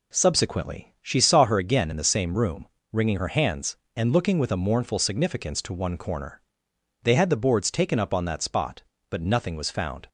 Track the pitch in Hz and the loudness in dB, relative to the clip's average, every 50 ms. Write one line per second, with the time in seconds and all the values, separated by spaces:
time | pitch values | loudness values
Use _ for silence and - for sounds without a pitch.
0 | _ _ - - - 185 160 - - - - 92 - - 78 - - _ _ _ | _ _ -2 2 2 4 4 2 -2 0 -2 -6 -4 -4 -10 -12 -14 _ _ _
1 | _ - - 131 117 - - 156 135 104 113 98 90 95 135 131 92 78 78 78 | _ -2 0 2 2 6 6 6 6 6 4 0 2 2 0 0 0 0 -4 -2
2 | 73 - - 110 90 85 87 107 120 92 76 - - _ _ _ _ _ - 110 | -2 0 0 0 0 0 0 0 0 0 -2 -6 -12 _ _ _ _ _ -2 0
3 | 110 110 101 87 92 - - 151 151 110 78 69 67 - - _ _ _ _ 117 | 2 2 2 0 -2 -2 0 0 0 0 -2 -4 -6 -10 -10 _ _ _ _ -2
4 | 113 120 131 180 175 214 190 165 127 - 101 90 90 101 110 123 117 - 110 98 | 0 2 2 2 2 2 2 2 2 0 0 0 2 2 0 0 0 -2 -2 -2
5 | - - 98 110 165 185 - - - 78 73 - - - 95 87 95 87 87 82 | -2 -2 0 -2 -2 -2 -2 -6 -6 -6 -6 -6 -6 -8 -6 -4 -2 -4 -4 -4
6 | - - 87 71 69 73 - _ _ _ _ _ _ _ _ _ _ _ _ _ | -4 -6 -6 -6 -6 -10 -12 _ _ _ _ _ _ _ _ _ _ _ _ _
7 | _ 117 123 151 190 185 156 110 110 135 120 104 90 - - - 185 - 156 117 | _ 2 4 4 4 2 2 0 2 2 2 4 2 0 -2 -2 0 0 0 0
8 | 101 - 98 90 90 85 80 73 - - - 107 78 - - - _ _ _ _ | 0 0 0 -2 0 -2 -4 -4 -6 -2 -2 -2 -2 -2 -8 -14 _ _ _ _
9 | _ _ - 87 82 92 113 120 - - 82 78 73 - - 110 87 73 65 - | _ _ -6 -4 0 0 0 0 0 -4 -6 -6 -6 -6 -4 -4 -4 -4 -6 -10
10 | - - | -12 -18